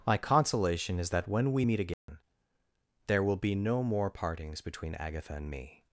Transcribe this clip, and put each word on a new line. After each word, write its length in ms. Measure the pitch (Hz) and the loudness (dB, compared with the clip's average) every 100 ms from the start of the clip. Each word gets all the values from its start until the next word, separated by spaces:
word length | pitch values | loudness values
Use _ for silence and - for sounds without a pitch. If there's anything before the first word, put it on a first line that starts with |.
My 120 | - 107 | 2 0
consolation 800 | - 147 143 113 92 85 - 90 | 4 4 4 2 2 0 -2 -2
is 120 | 85 | 0
that 160 | 87 95 | -2 0
when 260 | 104 135 | 0 2
we 120 | 135 | 2
meet 160 | 120 107 | 2 2
again 400 | 87 - - 76 _ _ _ _ _ _ _ _ - | -2 -6 -10 -20 _ _ _ _ _ _ _ _ 0
there 160 | 101 | 2
will 140 | 98 98 | 4 2
be 180 | 104 | 2
no 280 | 98 104 123 | 2 2 0
more 280 | 127 104 101 | 0 0 0
partings 500 | - 82 82 78 78 | -2 -4 -4 -8 -8
between 320 | - - 80 | -10 -8 -8
Agatha 380 | 80 78 78 - | -6 -6 -6 -8
and 160 | 73 73 | -8 -6
me. 340 | 69 64 - _ | -8 -10 -18 _